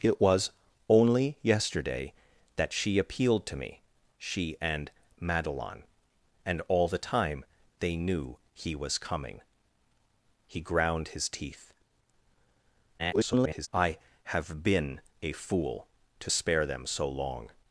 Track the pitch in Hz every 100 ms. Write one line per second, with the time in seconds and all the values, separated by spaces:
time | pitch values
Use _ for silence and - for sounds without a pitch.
0 | 113 104 98 95 - _ _ _ - 110
1 | 117 123 139 151 110 107 - - 69 64
2 | 69 _ _ _ _ - 78 - 107 98
3 | 92 - 127 110 - 69 62 - _ _
4 | _ _ - 98 82 - 82 78 73 _
5 | _ _ 87 82 78 69 52 - - _
6 | _ _ _ _ - 85 - 90 85 90
7 | - 123 85 71 - _ _ _ 87 82
8 | 87 87 65 62 _ - 82 76 71 -
9 | - 82 62 50 _ _ _ _ _ _
10 | _ _ _ _ _ 90 80 82 82 82
11 | 80 80 - - 71 - - _ _ _
12 | _ _ _ _ _ _ _ _ _ -
13 | 85 101 - 123 127 - - 92 87 80
14 | _ _ - 87 80 78 95 95 73 65
15 | - _ 80 - - 95 71 53 - _
16 | _ _ - - - 80 73 67 62 -
17 | 71 67 69 62 57 - _